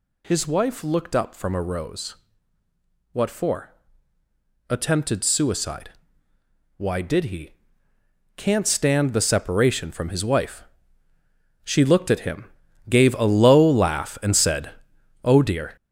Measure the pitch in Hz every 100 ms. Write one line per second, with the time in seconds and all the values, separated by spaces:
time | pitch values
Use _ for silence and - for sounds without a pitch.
0 | _ _ - 170 151 160 247 247 156 165
1 | 165 131 - - 95 92 85 87 73 -
2 | - - _ _ _ _ _ _ _ _
3 | _ 120 117 - 175 92 - _ _ _
4 | _ _ _ _ _ _ _ 123 - 156
5 | 147 104 - - - 92 - 71 - _
6 | _ _ _ _ _ _ _ _ 98 92
7 | 90 165 156 90 76 _ _ _ _ _
8 | _ _ _ - - 208 - - 143 143
9 | 143 110 - 104 - 92 127 - 82 -
10 | 82 92 110 131 - - - _ _ _
11 | _ _ _ _ _ _ - - 135 180
12 | 185 110 - 82 - _ _ _ - 123
13 | 131 123 110 104 120 143 160 127 87 76
14 | - - 101 101 - 73 73 - _ _
15 | _ _ 123 139 127 85 73 - _